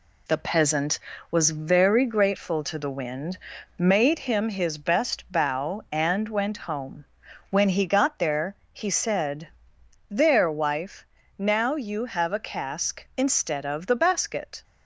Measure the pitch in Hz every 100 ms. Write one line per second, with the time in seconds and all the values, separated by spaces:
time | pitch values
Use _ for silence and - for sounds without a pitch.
0 | _ _ - 160 - 170 147 147 147 -
1 | - - - 170 165 156 156 180 190 226
2 | 262 214 196 196 - 156 147 156 143 135
3 | 123 131 156 185 - - - - 180 196
4 | 254 330 - 214 220 190 170 151 156 175
5 | 254 - - 170 143 131 143 208 - 156
6 | 160 196 214 208 202 208 - 147 135 -
7 | - _ - - _ 196 202 180 190 196
8 | 285 _ 165 151 175 - _ - 214 -
9 | 233 202 147 143 160 - - _ - _
10 | _ 208 311 247 175 151 151 151 190 -
11 | _ _ _ - 202 214 240 302 208 208
12 | 240 190 170 208 - 180 135 156 - -
13 | - - 269 - - 143 139 147 185 240
14 | 339 349 - - - - _ _